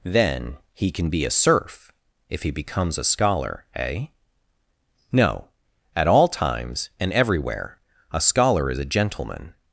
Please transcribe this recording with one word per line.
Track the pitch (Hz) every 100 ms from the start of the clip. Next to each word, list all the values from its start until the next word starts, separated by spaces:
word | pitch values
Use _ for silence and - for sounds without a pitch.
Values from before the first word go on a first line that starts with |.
"Then | 92 107 98 65 60 67 _
he | - 95
can | - 82
be | 80
a | 64
serf | - - 143 - - - _ _ _ _
if | 78
he | 82
becomes | 71 76 - 87 78
a |
scholar, | 60 - 104 90 57 50 _
eh?" | - 62 82 147 _ _ _ _ _ _ _ _ _ _
"No. | 127 98 50 - _ _ _ _
At | 82 78
all | 117 170
times | - 71 57 60 60 - _
and | 95
everywhere | 104 120 85 64 52 50 - _ _ _
a | 82
scholar | - - 131 92 67
is | 65
a |
gentleman." | 69 101 104 - 53 73 - - _